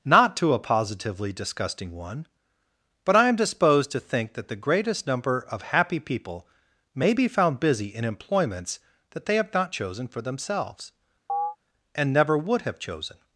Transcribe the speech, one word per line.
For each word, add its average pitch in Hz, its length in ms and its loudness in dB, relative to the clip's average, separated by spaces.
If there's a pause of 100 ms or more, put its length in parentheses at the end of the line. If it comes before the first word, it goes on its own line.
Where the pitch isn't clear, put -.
"Not 202 340 6
to 156 180 4
a 113 40 -2
positively 104 720 -2
disgusting 95 600 -6
one. 87 360 -10 (760)
But 190 100 4
I 233 120 6
am 247 80 4
disposed 156 560 4
to 131 80 -4
think 113 340 -4
that 110 140 -10
the 117 80 -8
greatest 190 520 -2
number 127 440 -2
of - 240 -6
happy 165 260 2
people 92 480 -8 (480)
may 165 180 2
be 240 160 2
found 170 320 2
busy 107 340 0
in 113 120 -4
employments 107 720 -4 (320)
that - 140 -12
they 208 100 0
have 214 180 -2
not 185 200 0
chosen 101 360 -6
for 120 140 -8
themselves, 131 680 -6 (1040)
and 143 180 -2
never 151 240 4
would 190 260 -2
have 110 160 -6
chosen." 80 400 -12 (180)